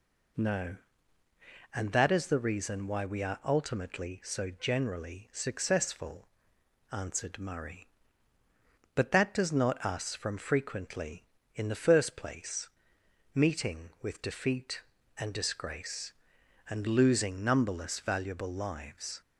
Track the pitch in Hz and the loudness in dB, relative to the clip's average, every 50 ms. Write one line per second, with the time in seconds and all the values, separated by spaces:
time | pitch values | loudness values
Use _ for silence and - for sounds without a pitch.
0 | _ _ _ _ _ _ _ - 110 107 104 95 92 90 95 95 _ _ _ _ | _ _ _ _ _ _ _ 0 0 2 2 0 -2 -6 -8 -12 _ _ _ _
1 | _ _ _ _ _ _ _ _ - - - - - _ - 120 107 104 98 123 | _ _ _ _ _ _ _ _ -20 -20 -20 -20 -20 _ -4 -4 -4 2 4 4
2 | 131 151 185 180 151 - 151 131 117 117 107 101 98 - 104 98 98 98 104 101 | 6 6 4 2 4 2 0 2 2 0 0 0 -2 -4 -6 -6 -4 -2 -2 -2
3 | 101 92 101 101 98 95 98 - - 120 143 151 147 - - 101 90 90 - - | -2 -2 -2 -2 -2 -2 -4 -4 0 2 2 2 2 0 -4 -4 -4 -6 -6 -6
4 | 90 90 92 - - - - - 98 92 87 - - - 123 131 135 113 92 85 | -6 -6 -8 -10 -10 -8 -4 -4 -4 -4 -6 -4 -2 0 0 0 0 -2 -4 -6
5 | 80 85 87 95 104 _ - - - 131 123 - - - 190 180 - - - - | -8 -8 -10 -12 -14 _ -10 -6 -6 -4 -4 -4 0 2 2 2 2 -2 -4 -8
6 | - 80 - 82 - _ _ _ _ _ _ _ _ _ _ _ _ _ - 104 | -10 -10 -10 -12 -18 _ _ _ _ _ _ _ _ _ _ _ _ _ -6 -6
7 | 95 90 - - - 90 - - 98 98 90 85 80 78 87 - - _ _ _ | -6 -4 -4 -6 -6 -6 -10 -8 -8 -8 -8 -8 -8 -10 -12 -14 -18 _ _ _
8 | _ _ _ _ _ _ _ _ _ _ _ _ _ _ _ _ _ _ _ - | _ _ _ _ _ _ _ _ _ _ _ _ _ _ _ _ _ _ _ 2
9 | 127 - - 190 202 202 - 214 190 160 156 139 123 123 131 - - 104 90 87 | 2 6 6 4 4 4 2 0 0 2 4 4 4 4 2 0 -2 -2 -2 -2
10 | - - - - - 110 104 104 - - 143 139 139 - - 104 90 - - 92 | -6 -8 -10 -6 -4 -4 -4 -4 0 2 2 2 2 -2 -8 -8 -8 -6 -6 -6
11 | 82 78 80 - _ _ _ _ _ _ _ - 107 107 107 - - - 165 156 | -6 -6 -8 -14 _ _ _ _ _ _ _ -6 -4 -4 -4 2 6 8 8 8
12 | - - - - - 78 - - - - - - - - _ _ _ _ _ _ | 8 2 -6 -10 -10 -10 -10 -10 -10 -8 -8 -8 -10 -12 _ _ _ _ _ _
13 | _ _ _ _ _ _ _ 135 147 165 151 - - 107 82 80 82 82 - _ | _ _ _ _ _ _ _ 4 4 4 4 0 -4 -4 -6 -6 -12 -16 -14 _
14 | - 107 - - - 123 - - - 135 127 127 127 - - - - _ _ _ | -8 -8 -6 -4 -8 -8 -8 -2 0 0 0 0 -4 -8 -10 -10 -12 _ _ _
15 | _ _ _ - 110 107 101 107 90 - - - - 80 78 76 - - - - | _ _ _ -6 -6 -4 -4 -4 -4 -4 -4 -4 -8 -8 -8 -8 -10 -10 -10 -10
16 | - - _ _ _ _ _ _ _ _ _ _ _ - 110 107 101 113 113 123 | -10 -12 _ _ _ _ _ _ _ _ _ _ _ -6 -4 -2 0 4 6 8
17 | 131 131 123 107 104 98 92 95 101 117 127 135 123 101 92 82 82 - - - | 8 8 8 4 2 -2 -4 -2 2 4 4 4 4 2 0 -4 -6 -6 -8 -4
18 | - - 98 95 95 98 92 90 98 92 90 95 101 101 85 73 73 73 - - | -2 -2 -2 0 -2 -4 -4 -4 -4 -4 -4 -4 -4 -4 -4 -6 -10 -12 -14 -12
19 | - - - - _ _ _ | -12 -10 -10 -12 _ _ _